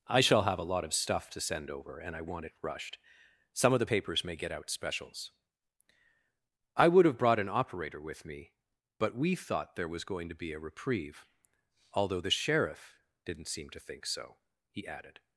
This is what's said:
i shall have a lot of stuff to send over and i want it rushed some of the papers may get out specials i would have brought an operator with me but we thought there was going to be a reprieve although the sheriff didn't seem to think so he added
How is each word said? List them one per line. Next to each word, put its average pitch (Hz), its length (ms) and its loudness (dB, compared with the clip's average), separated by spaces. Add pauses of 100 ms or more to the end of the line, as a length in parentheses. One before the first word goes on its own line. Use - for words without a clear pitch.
i 123 140 6
shall 120 220 8
have 95 160 2
a 87 40 -4
lot 87 200 0
of 78 100 -4
stuff - 380 0
to - 100 -8
send 76 280 -4
over 69 300 -10
and 82 160 -8
i 80 60 -6
want 85 240 -6
it 78 160 -12
rushed 73 360 -8 (560)
some 127 200 6
of 127 60 4
the 113 60 4
papers 92 420 0
may 87 120 -6
get 85 160 -6
out 76 180 -8
specials - 640 -6 (1400)
i 151 120 8
would 175 180 10
have 135 120 4
brought 117 220 6
an 98 80 -2
operator 90 520 -2
with 76 240 -10
me 73 300 -14 (460)
but 104 140 0
we 165 220 0
thought 78 400 -4
there 85 120 -4
was 82 140 -6
going 87 260 -6
to 82 60 -10
be 80 180 -8
a 76 60 -8
reprieve 78 680 -6 (680)
although 95 260 0
the 92 100 -4
sheriff 117 680 0 (260)
didn't 82 240 -8
seem 71 220 -8
to - 100 -14
think - 260 -14
so - 320 -8 (320)
he 101 160 -10
added 76 340 -12 (160)